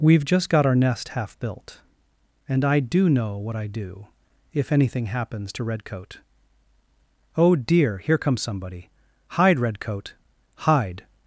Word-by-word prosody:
We've 160 -1 +7
just 180 +4 +1
got 150 -3 +5
our 135 - +4
nest 125 -2 +1
half - - -7
built, - - -10 0.7
and 135 +1 +1
I 145 +1 +4
do 175 +8 +2
know 115 -9 +1
what 110 +3 -7
I 110 -1 -5
do 100 -1 -10 0.5
if 145 +1 -2
anything 130 -5 +2
happens 110 -3 -6
to 120 +4 -6
Redcoat. 105 -4 -9 1.2
Oh, 175 +2 +6
dear, 145 - +2
here 155 +10 +1
comes 130 -7 -1
somebody! 95 -5 -8 0.4
Hide, 185 0 +5
Redcoat! 110 -4 -5 0.4
Hide!" 120 - +1
120 Hz, 145 wpm, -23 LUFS, 105-150 Hz, 1.2 s, We've